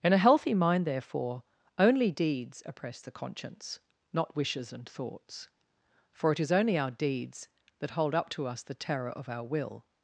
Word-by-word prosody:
In 175 +3 +6
a - - +9
healthy 245 +7 +7
mind, 175 -2 +4
therefore, 125 -3 -4 0.3
only 230 +3 +6
deeds 145 -6 -3
oppress - - -11
the - - -14
conscience, - - -10 0.3
not 165 -1 -2
wishes 140 -5 -3
and 120 - -13
thoughts; - - -11 0.6
for 160 -1 +2
it 150 - -2
is 160 - -1
only 195 -1 +4
our 135 -2 0
deeds 125 - -4 0.3
that - - -6
hold 155 -2 0
up 165 - 0
to 145 - -4
us 125 -2 -7
the 140 - -10
terror 130 -2 -4
of 140 0 -11
our 120 -1 -6
will. 145 +3 -5
150 Hz, 180 wpm, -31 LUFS, 125-175 Hz, 0.6 s, a